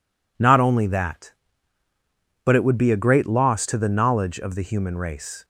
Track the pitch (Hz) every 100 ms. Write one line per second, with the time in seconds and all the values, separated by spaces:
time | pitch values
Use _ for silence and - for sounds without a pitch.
0 | _ _ _ _ 123 135 127 120 104 95
1 | 87 - - _ _ _ _ _ _ _
2 | _ _ _ _ - 123 120 117 120 104
3 | 117 139 113 113 135 110 - 117 104 101
4 | 120 117 92 - 98 92 92 104 95 87
5 | 87 73 - -